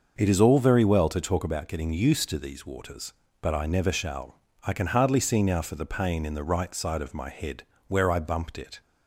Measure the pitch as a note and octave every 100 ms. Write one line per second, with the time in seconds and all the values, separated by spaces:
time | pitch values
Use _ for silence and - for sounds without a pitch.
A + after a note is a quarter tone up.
0 | _ - G2+ F#2+ A2+ C#3 B2+ B2 G#2+ G2+
1 | D#2+ F#2 - F2+ E2+ D2+ D#2 E2 D#2+ E2
2 | B2 D3+ - D2+ C#2 C2+ - B1+ - C#2
3 | - _ _ _ E2 D2+ D2+ F#2 F2+ E2+
4 | F2+ C2+ B1+ _ _ _ - - F#2 A#2+
5 | C3 C3+ - A2+ G2 F2 - D2+ D2+ -
6 | F#2 E2 D#2 D2+ D2 F2 F2 - E2+ D#2+
7 | C2+ D#2+ C2+ - D#2 C2 - _ _ F#2+
8 | F#2 F2 D#2+ E2 E2+ - - - _ _